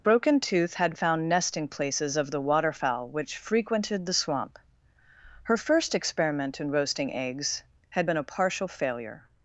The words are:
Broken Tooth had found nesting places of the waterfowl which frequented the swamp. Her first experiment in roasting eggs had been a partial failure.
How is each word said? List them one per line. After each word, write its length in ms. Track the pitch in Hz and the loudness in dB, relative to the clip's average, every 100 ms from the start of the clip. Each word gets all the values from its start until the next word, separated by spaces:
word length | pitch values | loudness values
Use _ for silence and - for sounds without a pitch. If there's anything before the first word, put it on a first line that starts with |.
Broken 360 | 214 233 302 285 | 6 4 6 4
Tooth 340 | - 180 170 | 4 2 2
had 240 | - 175 156 | 2 0 2
found 320 | 170 165 165 | 0 2 2
nesting 400 | 175 - 170 151 | 2 2 -4 -6
places 480 | - 143 135 147 147 | -4 -4 -2 -2 -2
of 160 | 143 | -2
the 80 | 147 | -2
waterfowl 720 | 139 151 160 147 139 123 123 | 2 2 2 0 0 0 -4
which 280 | 147 139 - | -6 -6 -10
frequented 680 | - 226 214 220 208 202 180 | 0 0 2 -2 -2 -4 -2
the 60 | |
swamp. 440 | 180 - 139 107 - _ _ _ _ _ - - - | -2 0 -2 -4 -10 _ _ _ _ _ -20 -20 -14
Her 140 | - 226 | -2 0
first 360 | - 320 - | 4 2 4
experiment 680 | 202 - - 160 147 139 - | -2 -2 0 0 0 -4 -4
in 100 | 147 | 0
roasting 420 | 147 139 - 139 | 0 0 -2 -4
eggs 520 | 123 127 131 143 - _ _ _ | -4 -6 -4 -6 -6 _ _ _
had 180 | 185 | -2
been 140 | 175 160 | 0 0
a 60 | |
partial 440 | 139 - 185 - 185 | -2 0 0 0 -6
failure. 580 | - 135 120 110 127 - _ | -2 -2 -2 -8 -12 -20 _